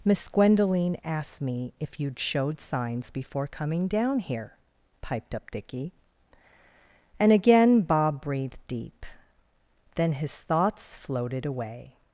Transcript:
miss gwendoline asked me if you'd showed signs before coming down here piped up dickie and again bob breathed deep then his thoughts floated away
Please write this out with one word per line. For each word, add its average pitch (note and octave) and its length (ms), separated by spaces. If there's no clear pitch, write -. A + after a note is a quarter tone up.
miss G3+ 240
gwendoline G3 760
asked D#3 380
me B2 380
if - 200
you'd C#3 200
showed D3 400
signs B2 520
before C#3 380
coming D#3+ 400
down A#3+ 320
here A#2 340
piped - 340
up - 160
dickie B2+ 420
and G#3+ 120
again A#3 500
bob D#3 400
breathed C3+ 460
deep A#2 380
then E3 180
his C#3+ 240
thoughts - 580
floated B2 500
away B2 500